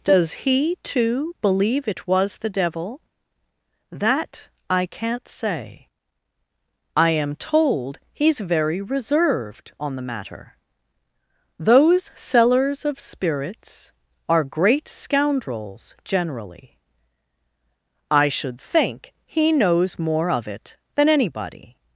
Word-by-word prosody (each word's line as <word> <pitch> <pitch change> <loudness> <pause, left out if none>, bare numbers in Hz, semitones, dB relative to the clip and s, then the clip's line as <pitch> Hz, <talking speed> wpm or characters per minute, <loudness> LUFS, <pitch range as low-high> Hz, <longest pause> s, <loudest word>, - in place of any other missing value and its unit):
"Does 185 -4 +4
he, 280 +7 +2
too, 260 +7 -1
believe 210 +7 +1
it 210 - -5
was 190 +2 +1
the 220 - -4
devil?" 190 - -3 0.9
"That - - -2 0.2
I 185 0 +1
can't 230 +6 -5
say. 155 - -5 1.1
I 165 +1 +5
am 145 -2 -1
told 155 - 0
he's 300 -2 +2
very 170 -2 -1
reserved 270 - -1
on 145 -2 -5
the 130 - -7
matter. 120 -5 -10 1.0
Those 295 - +6
sellers 255 +4 +3
of 295 -2 -3
spirits 160 - -5 0.4
are 165 -1 +3
great 195 - +1
scoundrels 230 - -2
generally. 125 - -5 1.3
I 145 0 +5
should 135 -3 -2
think 325 - -1
he 315 0 +1
knows 185 - +2
more 160 +1 0
of 120 -9 -2
it 100 -1 -11 0.2
than 290 +1 +5
anybody." 185 - -1
190 Hz, 105 wpm, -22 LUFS, -, 1.3 s, Those